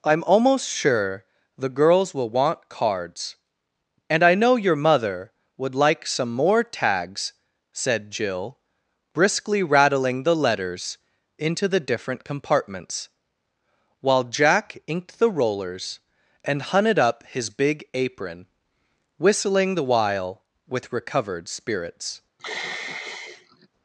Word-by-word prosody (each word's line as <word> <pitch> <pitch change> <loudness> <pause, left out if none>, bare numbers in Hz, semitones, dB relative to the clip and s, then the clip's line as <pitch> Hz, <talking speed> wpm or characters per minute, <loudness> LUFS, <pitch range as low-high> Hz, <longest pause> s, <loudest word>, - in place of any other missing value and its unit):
I'm 155 +2 +3
almost 250 +9 +4
sure 95 -1 0 0.3
the 135 - -3
girls 170 +7 +4
will 125 -4 -3
want 135 +8 0
cards, 85 -2 -4 0.7
and 160 +2 +4
I 175 0 +9
know 235 +7 +5
your 195 -9 +2
mother 140 - +1 0.3
would 130 0 -6
like 150 +3 +3
some 125 -3 -2
more 200 - +3
tags," 95 - -2 0.4
said 105 -1 -2
Jill, 95 -3 -5 0.6
briskly 200 +4 +2
rattling 140 -5 +4
the 170 +3 +4
letters 95 - -2 0.4
into 165 +6 -1
the 190 0 +1
different 130 -4 -5
compartments, 100 - -3 0.9
while 130 -1 +3
Jack 145 - +3
inked 180 +4 -7
the 230 - +5
rollers 100 - -3 0.4
and 140 -1 -2
hunted 205 +8 +2
up 115 - +3
his 120 -4 -5
big 140 +7 -1
apron, 90 -9 -5 0.7
whistling 195 +1 +3
the 165 - -1
while 100 -7 0 0.3
with - - -7
recovered - - -4
spirits. - - -7
140 Hz, 115 wpm, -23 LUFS, 115-180 Hz, 0.9 s, I